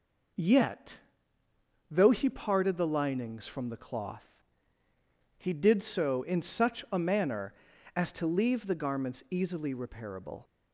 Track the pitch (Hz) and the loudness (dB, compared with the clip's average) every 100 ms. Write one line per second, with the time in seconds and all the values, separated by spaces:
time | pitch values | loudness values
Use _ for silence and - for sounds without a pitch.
0 | _ _ _ - 165 262 135 - - - | _ _ _ -4 6 6 6 -4 -16 -20
1 | _ _ _ _ _ _ _ _ _ 156 | _ _ _ _ _ _ _ _ _ 6
2 | 208 233 269 - - 190 185 175 165 151 | 6 6 0 -2 0 2 2 0 0 0
3 | 143 131 117 113 - - 123 113 - 117 | 0 -2 -6 -10 -10 -6 -6 -8 -8 -6
4 | 101 - - _ _ _ _ _ _ _ | -6 -10 -18 _ _ _ _ _ _ _
5 | _ _ _ _ 180 156 190 220 - - | _ _ _ _ -4 4 4 4 0 -2
6 | 147 127 143 180 - - 233 - - 185 | 0 0 0 -2 -2 0 0 0 -4 -2
7 | 170 208 160 107 98 - - - - - | 0 0 0 -4 -8 -14 -20 -20 -8 -4
8 | 175 - 165 175 240 254 196 170 143 139 | -4 -2 0 2 2 0 -2 -4 -2 -2
9 | 131 127 - 180 180 170 151 127 120 110 | -4 -8 -6 -2 -2 -2 -6 -6 -8 -10
10 | 110 95 - 107 - _ _ | -10 -10 -10 -12 -14 _ _